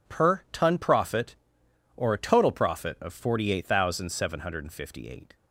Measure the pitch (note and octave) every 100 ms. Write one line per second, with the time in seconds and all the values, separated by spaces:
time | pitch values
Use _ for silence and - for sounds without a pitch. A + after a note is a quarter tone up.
0 | _ - D#3+ F#3+ _ - E3 F3 - B2+
1 | G2 A2 A#2 - _ _ _ _ _ -
2 | A#2+ G#2 - A#3+ F3 - F#2+ D#2+ E2+ D2
3 | E2+ - B2 A#2 G#2 F#2+ - G2+ F#2 E2+
4 | F2+ - F#2 D#2 E2+ D#2+ D2+ - C#2+ C2+
5 | A1+ B1 G1+ - _